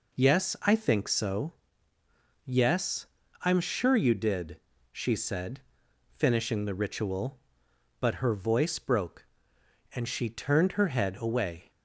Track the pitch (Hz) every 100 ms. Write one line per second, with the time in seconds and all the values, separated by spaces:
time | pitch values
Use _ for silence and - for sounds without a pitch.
0 | _ - 131 175 - - - 220 180 107
1 | - - 101 98 151 _ _ _ _ _
2 | _ _ _ _ - 127 123 180 - -
3 | - _ _ _ 180 185 - - 254 254
4 | 135 101 107 92 82 82 _ _ _ -
5 | - 110 - 95 92 135 _ _ _ _
6 | _ _ 139 117 - 107 104 95 101 -
7 | 101 95 123 - _ _ _ _ _ _
8 | 120 92 127 104 107 113 160 - - 117
9 | 87 - _ _ _ _ _ _ _ 127
10 | 117 - 117 - - 147 185 - 196 127
11 | 95 98 113 120 95 82 _ _